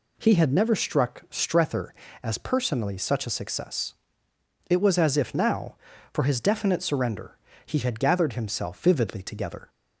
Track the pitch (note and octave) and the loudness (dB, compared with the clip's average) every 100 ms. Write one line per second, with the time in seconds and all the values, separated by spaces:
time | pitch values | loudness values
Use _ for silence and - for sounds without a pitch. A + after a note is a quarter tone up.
0 | _ _ A3+ F3 D3 D3 A3 A3 - D3 | _ _ 4 6 4 4 2 0 0 0
1 | B2 - - - - E3+ D#3+ G#2+ F2 - | 0 -2 -14 -8 0 2 2 -2 -6 -14
2 | - - A#2 G#2+ - B3+ - C3 G#2 F#2+ | -20 -8 -6 -6 -2 -2 0 -2 -2 -4
3 | - C#3 - - - - - - - _ | -2 -2 -2 -6 -6 -8 -8 -8 -8 _
4 | _ _ _ _ _ _ _ F3+ G3+ F3 | _ _ _ _ _ _ _ 2 4 4
5 | D#3+ C#3 B2+ C#3+ A3+ G2 G#2+ _ - - | 2 2 0 0 0 -2 -8 _ -20 -20
6 | - - C3+ B2 F#3+ G#3+ G3 F3+ - C3+ | -6 0 0 2 0 0 0 0 -2 -2
7 | B2 G2 G2 _ _ - - D3 A#2+ A2 | -2 -4 -10 _ _ -20 -4 -2 -2 0
8 | C3+ F3 D#3 A#2 G#2+ - F2 - F#3 D3+ | 2 2 0 -2 -6 -6 -6 0 2 2
9 | A2+ G2+ - G#2 F#2 - - _ _ _ | 0 -4 -10 -6 -6 -8 -16 _ _ _